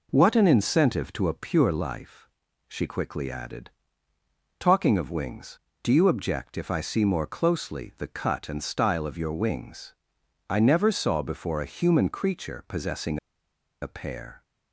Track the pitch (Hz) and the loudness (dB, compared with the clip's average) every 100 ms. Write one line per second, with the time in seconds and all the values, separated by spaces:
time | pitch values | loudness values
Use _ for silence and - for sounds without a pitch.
0 | _ 135 190 226 196 120 - 165 143 87 | _ 4 6 6 6 6 4 2 2 2
1 | 69 - 90 - - 165 113 80 76 55 | -6 -2 -2 -2 0 2 4 2 -4 -8
2 | - - _ _ _ _ _ - 80 - | -14 -20 _ _ _ _ _ -6 -4 -2
3 | 80 80 67 64 60 58 - _ _ _ | -4 -4 -6 -6 -10 -12 -16 _ _ _
4 | _ _ _ _ _ _ 180 190 156 98 | _ _ _ _ _ _ 2 4 4 2
5 | 69 82 67 55 - - _ _ - 139 | 0 -4 -4 -8 -16 -20 _ _ 2 4
6 | 185 123 - 71 - - - 85 - 113 | 4 2 -2 -4 -6 -10 -4 -4 -2 0
7 | 104 85 76 - 170 170 - 73 53 _ | 2 2 -2 -2 0 0 -6 -10 -10 _
8 | 73 - 117 71 - 76 - - 110 85 | -10 -4 -4 -4 -4 -6 -6 -2 0 0
9 | 76 85 80 82 110 67 58 - - _ | -4 -4 -6 -2 -2 -4 -8 -16 -20 _
10 | _ _ _ _ _ 98 117 165 208 - | _ _ _ _ _ 4 4 6 2 0
11 | 120 80 69 78 85 76 73 - 170 165 | 0 0 -2 -6 -4 -4 -6 -2 2 4
12 | 90 - 196 180 - 62 _ 90 78 78 | 2 0 -4 -4 -10 -12 _ -6 -4 -6
13 | - 76 _ _ _ _ _ _ 71 - | -4 -6 _ _ _ _ _ _ -12 -8
14 | 78 62 57 - _ _ _ | -8 -8 -12 -18 _ _ _